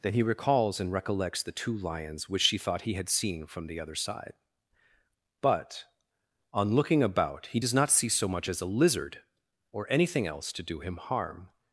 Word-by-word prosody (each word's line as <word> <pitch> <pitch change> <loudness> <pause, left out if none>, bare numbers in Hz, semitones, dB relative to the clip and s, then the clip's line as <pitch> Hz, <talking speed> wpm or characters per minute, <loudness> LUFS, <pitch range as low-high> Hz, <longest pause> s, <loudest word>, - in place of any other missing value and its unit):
Then - - -2
he 120 0 +3
recalls 115 -2 +2
and 90 -2 -3
recollects 95 -1 -2
the - - -9
two 115 -2 -4
lions 80 -4 -7
which 95 0 -2
she - - +6
thought - - -4
he 110 - -3
had 95 -2 -6
seen 90 -7 +1
from 80 +2 -11
the 80 0 -9
other 80 -1 -10
side; - - -5 1.1
but, - - 0 0.7
on 100 +1 +1
looking 150 +3 +4
about, 95 -5 -1
he 115 - -1
does 125 +1 +1
not 140 +2 +4
see 135 -6 +8
so 110 -1 +3
much 90 -1 -4
as 95 -1 -3
a - - -4
lizard 125 - +2 0.5
or 105 0 -8
anything 170 -5 +3
else 70 -3 -6
to - - -8
do 85 -2 -8
him 90 +2 -8
harm. 90 +1 -6
95 Hz, 195 wpm, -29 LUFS, 85-115 Hz, 1.1 s, see